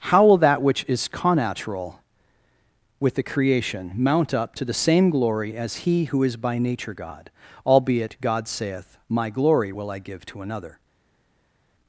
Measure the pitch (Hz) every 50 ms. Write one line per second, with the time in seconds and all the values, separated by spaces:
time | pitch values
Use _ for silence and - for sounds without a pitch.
0 | - - 180 190 214 214 202 175 160 143 143 127 135 139 131 - - - 127 120
1 | - - - - - 175 180 151 120 104 95 - - 117 101 92 90 85 - -
2 | _ _ _ _ _ _ _ _ _ _ _ _ _ _ _ _ _ _ _ _
3 | 139 131 - - 131 - - 143 135 135 131 123 - - - 98 92 87 92 110
4 | 127 135 147 170 156 - - 117 113 - _ - 135 117 113 - - 160 160 180
5 | 190 185 156 135 123 113 110 110 107 107 110 117 117 113 - - - 175 175 170
6 | 165 135 - 135 131 131 117 113 113 120 117 120 120 123 123 - - 117 98 -
7 | 87 80 78 78 - - _ _ - - - - _ 131 135 135 127 131 123 120
8 | 110 110 - _ - 120 110 113 113 - - - 117 101 95 90 87 _ _ _
9 | _ _ 113 117 113 113 104 131 135 156 160 131 107 98 98 104 104 104 98 98
10 | 92 - 98 87 - - - 104 95 101 113 104 87 80 - _ _ _ _ _
11 | _ _ _ _ _ _ _ _ _ _ _ _ _ _ _ _ _